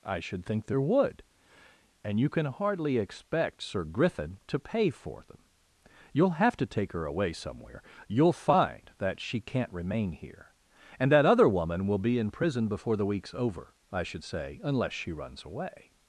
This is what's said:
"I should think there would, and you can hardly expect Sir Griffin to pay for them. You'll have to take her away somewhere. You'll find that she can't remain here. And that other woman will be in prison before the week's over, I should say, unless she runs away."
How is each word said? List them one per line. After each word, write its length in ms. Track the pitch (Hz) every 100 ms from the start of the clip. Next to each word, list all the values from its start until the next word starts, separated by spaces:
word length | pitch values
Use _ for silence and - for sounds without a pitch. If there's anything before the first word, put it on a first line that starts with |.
"I 160 | - 92
should 260 | - 92
think 220 | 85 110 -
there 140 | 135
would, 440 | 139 269 262 - - _ _ - - _ _ _
and 140 | 107 104
you 120 | 143
can 160 | 165 147
hardly 500 | - 202 190 151 123
expect 640 | 101 - - 160 131 -
Sir 220 | - 101
Griffin 540 | 80 87 175 - 78 95 -
to 100 | 143
pay 320 | - 226 190
for 340 | - - - -
them. 160 | - _ _ _ _ _ - -
You'll 260 | 135 185 160
have 160 | 226 -
to 100 | 123
take 260 | - 98
her 120 | 85 78
away 280 | 78 95
somewhere. 500 | 82 - 62 58 - - - -
You'll 240 | 110 170
find 580 | - - 185 87 58 - _
that 220 | 95 85
she 200 | - 113
can't 320 | - 131 123
remain 400 | 87 87 113 98
here. 420 | 80 - - - _ _ _ - -
And 140 | 131
that 140 | 147 147
other 220 | 240 175
woman 380 | 92 82 85 98
will 140 | 101
be 180 | 110 123
in 120 | 107
prison 380 | - 170 123 110
before 280 | 101 120 107
the 100 | 101
week's 280 | 101 -
over, 400 | - 123 87 - _ _
I 120 | 95
should 200 | 85 90
say, 360 | - 82 71 90
unless 280 | 147 135 85
she 200 | - -
runs 320 | 78 65 65 -
away." 460 | 107 185 - - _